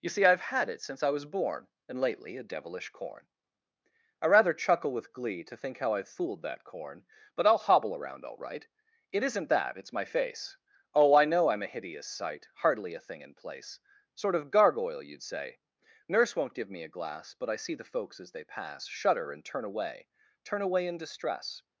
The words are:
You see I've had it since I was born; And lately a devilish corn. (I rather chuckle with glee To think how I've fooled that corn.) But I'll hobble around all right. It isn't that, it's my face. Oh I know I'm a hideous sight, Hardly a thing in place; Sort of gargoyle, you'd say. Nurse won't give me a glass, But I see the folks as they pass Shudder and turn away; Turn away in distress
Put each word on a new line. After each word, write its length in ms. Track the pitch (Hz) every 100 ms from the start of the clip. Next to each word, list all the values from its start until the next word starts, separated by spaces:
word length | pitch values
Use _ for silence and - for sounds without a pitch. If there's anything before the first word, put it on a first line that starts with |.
You 80 | 170
see 160 | 208
I've 160 | 190 180
had 260 | - 262 101
it 140 | 87
since 220 | - 135
I 80 | 143
was 160 | 143 147
born; 400 | 175 107 73 - _ -
And 140 | 127
lately 340 | 127 - 82
a 60 | 120
devilish 480 | 113 78 82 90 -
corn. 380 | - 87 50 _ _ _ _ _ _ _ _ _ _
(I 60 |
rather 260 | 165 202 180
chuckle 400 | 156 - 165 151
with 220 | 120 -
glee 300 | - 123 92
To 120 | 80
think 220 | - 139 131
how 160 | 127
I've 140 | 104 98
fooled 340 | - 170 92
that 220 | 78 62
corn.) 420 | - 90 73 82 _ _ _
But 100 | -
I'll 140 | 190 220
hobble 360 | - 170 110
around 300 | 80 69 67
all 120 | 65 57
right. 300 | 65 147 - _ _ _ _
It 120 | 196
isn't 260 | 262 214 156
that, 280 | 131 64 92
it's 160 | -
my 100 | 110
face. 540 | 95 101 - - - - _ _ _
Oh 180 | 151 147
I 120 | 147
know 240 | 151 170 160
I'm 120 | 104
a 60 | 98
hideous 400 | 120 98 76 -
sight, 420 | - 85 76 -
Hardly 400 | - 165 123 92
a 40 | 82
thing 220 | - 82
in 140 | 69
place; 440 | 69 87 69 - - _ _ _
Sort 180 | - 208
of 160 | 175 143
gargoyle, 540 | 208 202 127 90 71
you'd 180 | 73 73
say. 380 | - 76 69 - _ _ _ _ -
Nurse 280 | 196 240
won't 200 | - 131
give 160 | - 101
me 100 | 92
a 140 | 80
glass, 400 | 90 80 78 -
But 160 | - 113
I 40 |
see 200 | 110 -
the 160 | 151 87
folks 280 | 123 95 -
as 120 | 90
they 120 | 80
pass 440 | 76 - 80 71 -
Shudder 440 | - 196 123 76
and 140 | 73
turn 200 | - 139
away; 420 | 107 107 90 53 - _ _ _
Turn 200 | - 208
away 240 | 196 180 180
in 100 | 170
distress 640 | 160 - 160 87 - - _ _